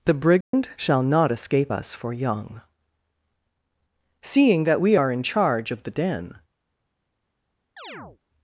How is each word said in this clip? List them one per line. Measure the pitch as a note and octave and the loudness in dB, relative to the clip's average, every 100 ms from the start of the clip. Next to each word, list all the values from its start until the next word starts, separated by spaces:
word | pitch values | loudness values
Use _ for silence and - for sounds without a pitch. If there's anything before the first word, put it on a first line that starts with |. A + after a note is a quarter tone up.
The | - | 0
brigand | D3 D#3 F#3 - C4 B3+ - | 0 2 2 2 -2 -2 -6
shall | - C3+ | 0 2
not | C3 - D#3 | 2 2 2
escape | A#2 - C#3 C#3 | -2 -2 -2 0
us | G2+ - | -6 -8
for | - A#2+ | -10 -10
young, | A#2+ C3 G#2+ G2+ A2 _ _ _ _ _ _ _ _ _ _ _ _ _ _ _ _ | -6 -4 -4 -8 -18 _ _ _ _ _ _ _ _ _ _ _ _ _ _ _ _
seeing | - C4+ C#4 E3+ | -2 4 4 4
that | D#3+ D#3 | 2 2
we | F#3+ | 4
are | G3 C3+ | 4 2
in | B2 | -2
charge | B2 G#3+ F3 A#2 A2+ | -2 0 0 0 -4
of | A#2 | -8
the | - | -6
den." | - F#3 A2 F2 - _ _ _ _ _ _ _ _ _ _ _ _ _ F#5+ G#4+ A3+ A#3+ - _ _ | -4 -4 -4 -8 -16 _ _ _ _ _ _ _ _ _ _ _ _ _ -20 -18 -16 -18 -20 _ _